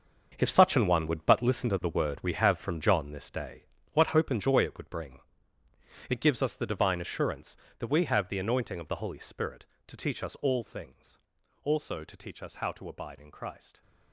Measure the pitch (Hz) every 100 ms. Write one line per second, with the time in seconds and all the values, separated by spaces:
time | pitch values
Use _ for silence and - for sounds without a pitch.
0 | _ _ _ - - - 185 139 95 85
1 | 80 80 - 110 120 127 117 95 87 85
2 | 76 71 90 85 107 92 - 82 104 87
3 | 71 73 - - 69 - _ _ _ -
4 | 160 156 - 113 135 131 82 - - 85
5 | 73 67 _ _ _ _ _ _ _ -
6 | - 123 156 131 127 - 101 101 98 87
7 | 87 - 139 69 - - - _ 113 151
8 | 139 117 90 98 98 127 117 90 82 87
9 | 104 73 - - 92 65 - _ - 120
10 | 156 - - - 143 127 110 104 71 _
11 | - - _ _ _ _ 143 151 - 85
12 | 80 - 104 - 90 - 101 - 90 -
13 | 78 71 73 - 110 - - - _ _
14 | _